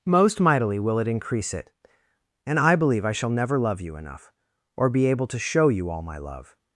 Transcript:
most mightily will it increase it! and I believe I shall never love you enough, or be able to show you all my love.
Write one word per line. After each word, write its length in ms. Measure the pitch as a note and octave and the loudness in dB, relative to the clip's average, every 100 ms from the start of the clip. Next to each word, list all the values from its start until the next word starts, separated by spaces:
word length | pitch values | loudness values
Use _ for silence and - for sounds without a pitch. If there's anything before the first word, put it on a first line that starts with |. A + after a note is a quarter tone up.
most 340 | - F3+ G#3 - | 2 4 4 4
mightily 400 | F3 C#3 A2 G2+ | 2 4 2 0
will 200 | G#2+ A2+ | 0 0
it 80 | A2+ | 0
increase 460 | A2+ - A#2 - | -2 -2 -4 -4
it! 160 | F2+ - _ _ _ _ _ _ _ | -8 -10 _ _ _ _ _ _ _
and 140 | - D3+ | -4 2
I 160 | D3+ | 2
believe 300 | F3 D#3 A2+ | 4 2 2
I 60 | G#2+ | 0
shall 180 | G#2+ A#2+ | -2 -2
never 300 | A#2+ A#2+ C#3 | 0 0 0
love 220 | A#2 F#2+ | 0 -2
you 140 | E2+ | -6
enough, 360 | D#2 D#2 C2+ - _ _ _ _ | -10 -12 -16 -20 _ _ _ _
or 140 | - C3 | -2 0
be 160 | B2+ | 2
able 220 | C3 C3 C3 | 2 0 -4
to 120 | A#2+ | -6
show 280 | - D#3+ D#3 | -2 2 2
you 220 | G2+ F2 | 2 -2
all 120 | E2 | -6
my 160 | E2 D2+ | -8 -10
love. 380 | C#2+ C2+ C#2 _ _ | -12 -12 -16 _ _